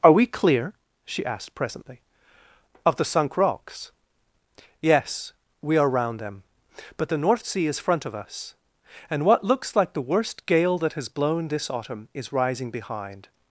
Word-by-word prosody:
"Are 165 - +13
we 215 +9 +7
clear?" 170 - +2 0.3
she - - -5
asked - - -7
presently. - - -7 0.9
"Of - - +5
the - - 0
Sunk - - +1
Rocks? - - -1 0.9
Yes, - - +2 0.3
we 155 +1 +2
are 145 -2 +5
round 120 -3 -1
them. 100 -3 -11 0.5
But 160 - -3
the 160 - 0
North 220 +9 +2
Sea 180 -5 0
is 150 - -1
front 170 -5 0
of 110 - -7
us, 105 - -10 0.5
and 150 -1 -2
what 220 +1 +6
looks 255 +5 0
like 200 -5 +3
the 150 - -3
worst 190 - -2
gale 180 +1 +4
that 160 -2 -1
has 145 -8 -6
blown 155 +5 -1
this 150 0 -2
autumn 115 -3 -7
is 135 -6 -9
rising 130 -2 -1
behind." 100 -4 -9
150 Hz, 170 wpm, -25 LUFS, 120-170 Hz, 0.9 s, Are